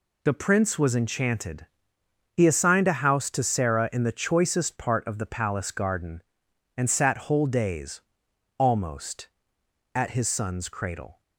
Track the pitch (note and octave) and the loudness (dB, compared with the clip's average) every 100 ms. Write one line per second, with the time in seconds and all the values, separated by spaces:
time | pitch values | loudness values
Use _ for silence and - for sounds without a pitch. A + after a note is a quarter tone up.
0 | _ _ - C3 - G3+ A3 - C#3+ A#2+ | _ _ -2 -2 2 4 2 2 2 2
1 | A2+ - B2+ A2+ F2+ D#2 - _ _ _ | -2 -2 -2 -2 -6 -10 -16 _ _ _
2 | _ _ _ - E3+ - F3+ F#3 F#3+ C#3 | _ _ _ 4 6 6 4 4 4 2
3 | C#3+ C#3 - - A#2+ - B2 A2+ A2+ B2 | 2 2 0 -4 -2 0 2 2 2 0
4 | A#2 - - E3+ F3 F3+ - - - A2+ | -2 -2 0 2 2 0 -4 -4 -2 0
5 | - G#2 A2 - G#2+ G2+ - - G2 F#2 | -2 -6 -8 -2 -2 -2 -4 -4 -2 -2
6 | E2+ E2 _ _ _ _ _ - B2 - | -6 -12 _ _ _ _ _ -4 -2 2
7 | C#3 - - D3 D3 B2 G#2 E2 C#2 - | 0 0 -2 0 2 0 -2 -4 -10 -16
8 | _ _ _ _ _ _ C3 A2+ F2 C#2+ | _ _ _ _ _ _ 2 2 -2 -8
9 | - - - _ _ _ _ _ _ B2+ | -12 -14 -16 _ _ _ _ _ _ -4
10 | A#2+ B2+ A2+ - G2 F2+ F2 - F#2 D#2+ | -2 -2 -2 -2 -4 -6 -8 -8 -8 -8
11 | A#1 - _ | -14 -20 _